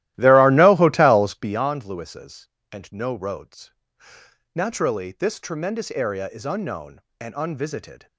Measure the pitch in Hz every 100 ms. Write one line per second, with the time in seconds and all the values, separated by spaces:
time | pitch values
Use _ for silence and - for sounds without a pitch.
0 | _ - 123 135 135 135 185 175 170 -
1 | 147 107 104 - 107 104 139 147 101 90
2 | 80 - 139 - _ _ _ 104 - 101
3 | 123 117 95 82 - - - _ _ _
4 | _ - _ _ _ 160 196 - 156 107
5 | 92 - 196 - - 156 175 226 190 -
6 | 117 95 98 107 123 202 165 90 73 71
7 | _ _ 117 143 165 139 151 127 85 64
8 | _